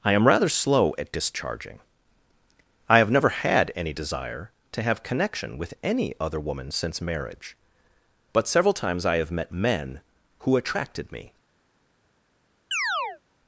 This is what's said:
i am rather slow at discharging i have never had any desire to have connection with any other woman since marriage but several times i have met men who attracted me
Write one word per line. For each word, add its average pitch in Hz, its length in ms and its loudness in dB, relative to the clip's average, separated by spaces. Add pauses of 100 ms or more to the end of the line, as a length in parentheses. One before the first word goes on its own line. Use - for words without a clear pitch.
i 101 100 4
am 104 120 6
rather 190 240 6
slow 123 480 2
at 73 140 -8
discharging 60 680 -8 (1080)
i 113 80 8
have 110 140 6
never 143 180 4
had - 460 0
any 82 180 -6
desire 69 600 -8 (200)
to 117 100 -6
have 113 220 -2
connection 127 540 -4
with 82 160 -8 (100)
any 196 360 -2
other 80 200 -4
woman 69 320 -6
since - 300 -4
marriage 82 560 -8 (720)
but - 160 2
several 190 260 4
times 90 300 -2
i 85 140 2
have 80 140 -2
met 82 200 -4
men 85 480 -2 (400)
who 131 160 2
attracted - 560 -4
me 58 220 -14 (2250)